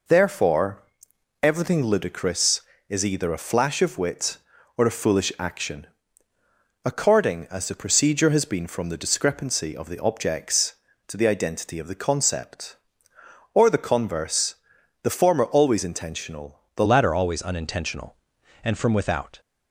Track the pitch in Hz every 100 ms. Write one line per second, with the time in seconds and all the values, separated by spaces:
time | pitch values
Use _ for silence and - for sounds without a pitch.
0 | _ 170 196 - 92 78 98 104 _ _
1 | _ _ _ _ 151 156 170 170 117 98
2 | 87 - 92 85 - - _ _ _ 98
3 | 101 92 87 78 - 113 139 - 180 -
4 | 87 - - - _ _ _ - 117 -
5 | 110 98 90 - 90 - - 76 - _
6 | _ _ _ _ _ _ _ _ 131 -
7 | - 220 139 85 - 92 - - 101 -
8 | 147 147 160 151 139 92 85 - 85 82
9 | - - 143 135 135 - 78 65 90 87
10 | 104 - 87 78 - - - _ _ _
11 | - 101 113 101 87 82 - 82 78 95
12 | - 143 - 67 62 - - - _ _
13 | _ - - - _ - 226 160 - 120
14 | 107 82 78 - - - _ _ _ _
15 | 117 - 180 165 113 147 147 104 95 85
16 | 82 80 - 78 73 _ _ - 104 127
17 | 107 82 92 82 87 90 82 90 80 -
18 | - _ _ _ _ _ 117 104 123 107
19 | - 76 - - _ _ _